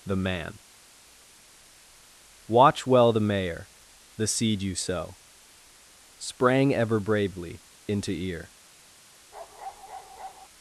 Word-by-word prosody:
The 100 - -4
Man. 95 -4 -5 1.9
Watch - - +5
well 120 -2 +6
the 110 - +1
Mayor. 100 -5 -3 0.5
The 110 0 -3
seed 110 -1 0
you 95 -2 -5
sow - - -5 1.0
Sprang 135 +2 +2
ever 115 -1 0
bravely 100 -5 -4 0.2
into 100 -1 -4
ear. 90 -3 -8
100 Hz, 85 wpm, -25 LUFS, 95-115 Hz, 1.9 s, well